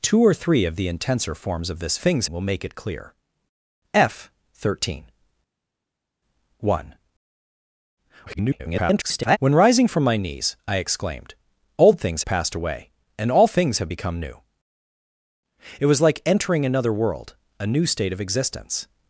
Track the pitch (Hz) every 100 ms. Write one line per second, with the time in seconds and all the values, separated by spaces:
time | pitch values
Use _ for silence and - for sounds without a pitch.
0 | - 220 233 165 - 151 85 80 92 85
1 | - 123 - 78 - 85 85 82 80 -
2 | 180 160 98 85 98 98 90 - 107 69
3 | - _ _ _ _ _ _ _ _ 208
4 | 120 - - _ _ _ 107 95 - 69
5 | - _ _ _ _ _ _ _ _ _
6 | _ _ _ _ _ _ 104 85 - -
7 | _ _ _ _ _ _ _ _ _ _
8 | _ - - - 113 - - 87 87 -
9 | - - - - 135 147 214 247 240 165
10 | 131 113 92 67 - - - 98 90 -
11 | 95 67 - - _ _ _ - 180 190
12 | 92 82 - 92 - 85 82 62 - _
13 | _ - 113 143 220 - 170 107 85 90
14 | 90 85 76 60 _ _ _ _ _ _
15 | _ _ _ _ _ _ - - 143 139
16 | 160 147 156 202 - 165 131 131 120 104
17 | 110 69 - _ _ _ 104 135 170 -
18 | 98 92 98 110 123 - - - - _